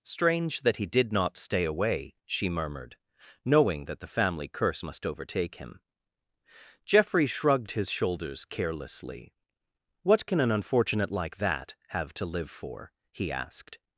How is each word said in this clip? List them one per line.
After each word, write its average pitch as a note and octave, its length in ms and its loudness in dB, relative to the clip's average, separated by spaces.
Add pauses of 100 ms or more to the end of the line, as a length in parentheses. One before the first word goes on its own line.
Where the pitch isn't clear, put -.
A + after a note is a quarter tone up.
"Strange E3+ 580 0
that B2 160 4
he G#2 80 0
did A#2+ 260 2
not F#2+ 260 2
stay - 260 0
away," D#2+ 520 -2 (100)
she - 240 -2
murmured, D2 480 -4 (460)
"knowing G#2+ 420 4
that D2+ 140 -8
the D#2+ 80 -12
family F2 400 0
curse - 360 -2
must D#2 240 -8
overtake E2 500 -4
him." A1+ 240 -14 (1040)
Geoffrey F#3 420 6
shrugged C3 460 2
his G#2 180 -2
shoulders E2 540 -2
carelessly. D2 880 -6 (720)
"What G#3 240 4
can E3+ 140 2
an A#2+ 100 4
unfortunate G#2+ 600 2
like F2 260 -4
that E2 380 -2 (140)
have E2 260 -4
to G2+ 100 -4
live E2+ 260 -4
for?" - 420 -12 (180)
he F2 200 -4
asked. - 480 -8 (180)